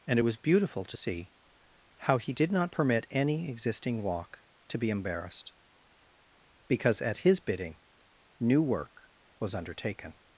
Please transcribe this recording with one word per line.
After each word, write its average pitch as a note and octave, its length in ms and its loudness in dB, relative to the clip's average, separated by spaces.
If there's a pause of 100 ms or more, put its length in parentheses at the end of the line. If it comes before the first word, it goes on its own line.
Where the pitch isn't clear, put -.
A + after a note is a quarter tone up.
And A#2+ 120 4
it A#2 40 6
was A2+ 160 2
beautiful E3 480 2
to - 120 -10
see F2 360 -4 (640)
how - 220 2
He - 140 -6
did D3+ 200 0
not F3+ 220 0
permit B2 380 2
any D3+ 380 0
existing A#2 540 -2
walk F2 380 -6 (280)
to - 100 -4
be A2+ 120 0
embarrassed F2+ 600 -6 (1160)
because B2 320 2
at A#2 180 -2
His F#3 220 4
bidding F2+ 360 -6 (640)
new B2+ 220 4
work G#2 480 -4 (280)
was G2 160 -4
Undertaken. F2 600 -8 (240)